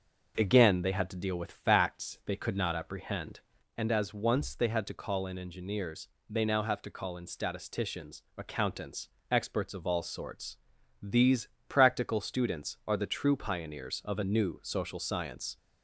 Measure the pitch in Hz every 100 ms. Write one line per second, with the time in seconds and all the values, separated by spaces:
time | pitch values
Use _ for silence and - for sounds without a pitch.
0 | _ _ _ - 101 127 113 92 92 92
1 | 92 92 95 90 85 - - 104 90 -
2 | - - - 98 - 98 90 82 - 98
3 | - 98 78 - _ _ _ - 113 110
4 | 104 104 110 131 139 - 117 113 104 95
5 | - 98 95 92 90 85 92 104 87 78
6 | - _ - 110 110 107 107 104 104 -
7 | 95 87 87 - 98 87 - - 110 90
8 | - - _ - - - 101 - 71 69
9 | - _ _ 120 - 107 98 95 87 87
10 | - - 71 - - - _ _ _ _
11 | 101 117 127 127 - _ _ - 131 -
12 | 120 110 - 127 120 80 - - - 104
13 | 98 - 143 139 - 90 80 73 64 -
14 | - 101 98 110 98 76 - 98 87 90
15 | - 95 80 - - - _ _